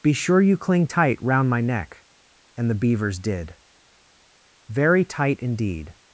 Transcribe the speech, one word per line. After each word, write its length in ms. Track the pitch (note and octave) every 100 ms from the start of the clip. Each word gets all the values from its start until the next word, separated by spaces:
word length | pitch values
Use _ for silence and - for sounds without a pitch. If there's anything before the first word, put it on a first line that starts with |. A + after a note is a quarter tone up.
Be 120 | D3+
sure 280 | C#3+ - F#3
you 160 | G3 F#3+
cling 300 | - F3+ E3+
tight 360 | - D3+ -
round 280 | A#2+ C3 C3
my 120 | A#2+
neck.' 440 | A#2 A#2 D#2+ - _ _ _ _ _ -
And 140 | A#2
the 60 | G#2+
beavers 440 | A#2+ A2+ G#2 F#2
did 360 | G#2 F#2 E2 - _ _ _ _ _ _ _ _ _ _ -
very 340 | A2+ D3+ F3+
tight 360 | F3+ - C#3+ -
indeed. 540 | B2+ A2+ G#2+ E2 D#2 - _